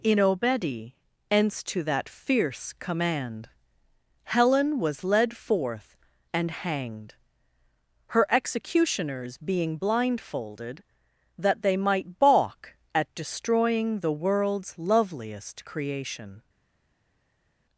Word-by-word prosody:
In 220 Hz, -1 st, +4 dB
obedi 190 Hz, -, +1 dB, 0.4 s
ence 210 Hz, 0 st, +3 dB
to 180 Hz, -, -3 dB
that 150 Hz, -3 st, -1 dB
fierce 220 Hz, -, -1 dB
command, 150 Hz, -10 st, -3 dB, 0.7 s
Helen 270 Hz, +4 st, +4 dB
was 150 Hz, -, -2 dB
led 225 Hz, +5 st, +3 dB
forth 125 Hz, -, -3 dB, 0.4 s
and 170 Hz, 0 st, -1 dB
hanged; 125 Hz, -, -6 dB, 0.9 s
her 230 Hz, -, +4 dB
executioners 195 Hz, -, 0 dB
being 165 Hz, -1 st, -2 dB
blindfolded, 195 Hz, -, -3 dB, 0.5 s
that 200 Hz, +2 st, +1 dB
they 195 Hz, -2 st, +2 dB
might 190 Hz, -2 st, -1 dB
balk 280 Hz, 0 st, +4 dB, 0.2 s
at -, -, 0 dB
destroying 230 Hz, -1 st, 0 dB
the 160 Hz, -4 st, 0 dB
world's 200 Hz, +4 st, -1 dB
loveliest 165 Hz, -, -1 dB
creation. 135 Hz, -8 st, -7 dB
185 Hz, 90 wpm, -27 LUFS, 135-220 Hz, 0.9 s, In